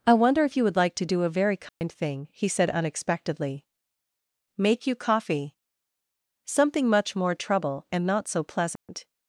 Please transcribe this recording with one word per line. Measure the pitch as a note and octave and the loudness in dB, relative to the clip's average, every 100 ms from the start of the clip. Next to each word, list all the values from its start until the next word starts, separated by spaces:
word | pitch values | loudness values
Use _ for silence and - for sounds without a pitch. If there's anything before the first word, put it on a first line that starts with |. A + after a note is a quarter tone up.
"I | - | 6
wonder | A#3 A#3 D4 | 6 6 4
if | D4 C4+ | 2 2
you | |
would | A3 | 2
like | F#3 F3+ | 2 0
to | - | 0
do | E3+ F3+ | -2 0
a | F3 | 0
very | F3 G3+ G3 | 0 0 -2
kind | - _ E3 | -10 _ -8
thing," | - D#3 C#3 C#3+ | -4 -6 -6 -12
he | - G3+ | -4 -4
said | - F3 | 0 0
unexpectedly. | E3+ D#3+ - - E3+ - D3+ C#3+ C#3 _ _ _ _ _ _ _ _ _ - | 0 -4 -4 -6 -4 -4 -4 -6 -6 _ _ _ _ _ _ _ _ _ -2
"Make | G3+ A3+ - | 0 2 -2
you | A#3+ | -4
coffee?" | - A3 - D3+ C#3+ _ _ _ _ _ _ _ _ _ - | 0 0 0 -4 -4 _ _ _ _ _ _ _ _ _ -4
"Something | - D4 D4+ B3 | 2 2 2 2
much | G#3 - F#3+ | 2 0 -4
more | F3+ F3 | -2 -4
trouble | - G3 D3+ C#3 _ | -2 -2 -2 -6 _
and | F3 F3 | -4 -2
not | G#3 - | -2 -2
so | F3+ | -4
pleasant." | D3+ - E3+ - - - - _ | -4 -4 -4 -6 -16 -18 -20 _